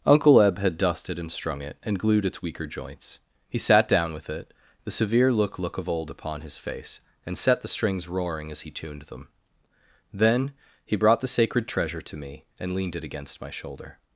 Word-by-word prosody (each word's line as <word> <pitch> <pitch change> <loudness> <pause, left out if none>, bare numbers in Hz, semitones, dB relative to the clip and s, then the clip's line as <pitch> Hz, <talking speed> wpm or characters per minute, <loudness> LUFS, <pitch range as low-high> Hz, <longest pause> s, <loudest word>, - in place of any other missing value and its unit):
Uncle 145 -2 +8
Eb 100 -3 +4
had 95 -5 -1
dusted - - -1
and 80 -1 -7
strung 80 -3 -4
it 70 +1 -10
and 105 -3 -2
glued 105 0 +2
its 95 - -3
weaker 85 -3 -6
joints. - - -8 0.3
He - - -3
sat - - +7
down 85 -1 +2
with 75 0 -10
it, 80 +2 -8 0.3
the - - -6
severe 120 +4 +4
look 105 -5 0
look 85 -1 -5
of 95 -2 -5
old 80 -2 -3
upon 80 -1 -8
his 75 -2 -4
face, - - -7 0.2
and 90 +1 -6
set 125 -1 +4
the - - -8
strings 95 -6 0
roaring 85 -4 -4
as 75 0 -3
he 75 - -11
tuned 75 -1 -9
them. 75 - -15 0.8
Then 115 +6 +2 0.3
he - - -1
brought 110 +3 +5
the 130 - -2
sacred 120 -2 +3
treasure 80 0 -2
to - - -10
me 70 0 -12
and 90 0 -4
leaned 95 -2 -3
it 85 - -6
against 70 -2 -7
my - - -10
shoulder. - - -11
90 Hz, 210 wpm, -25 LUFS, 80-110 Hz, 0.8 s, Uncle